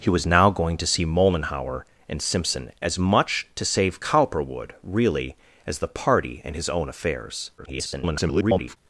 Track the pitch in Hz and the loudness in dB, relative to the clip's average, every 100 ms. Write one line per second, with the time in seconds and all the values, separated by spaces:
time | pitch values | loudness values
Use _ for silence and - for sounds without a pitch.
0 | - 90 82 90 101 92 82 85 85 - | 4 2 6 6 6 4 -2 -2 -2 0
1 | 80 85 95 85 73 71 65 65 - _ | 0 4 4 4 -2 -6 -6 -8 -12 _
2 | - 76 - 95 - 65 64 _ 87 92 | -10 -6 -2 -2 -2 -6 -8 _ -4 0
3 | 92 110 156 - - - - - 95 - | 4 4 2 -4 -6 -6 -2 0 0 -2
4 | - 151 135 82 67 64 55 - - 101 | 0 2 2 -2 -4 -8 -10 -14 -4 2
5 | 117 73 65 - _ _ - 90 80 - | 2 0 -4 -12 _ _ -10 -6 -6 -4
6 | - 113 67 58 - 82 80 85 69 - | 2 2 0 -12 -10 -6 -4 -2 -4 -4
7 | 85 65 53 - - _ - 65 - 69 | -4 -4 -8 -12 -12 _ -12 -8 -8 -4
8 | 85 76 82 71 104 92 - - | -2 0 0 2 2 2 0 -14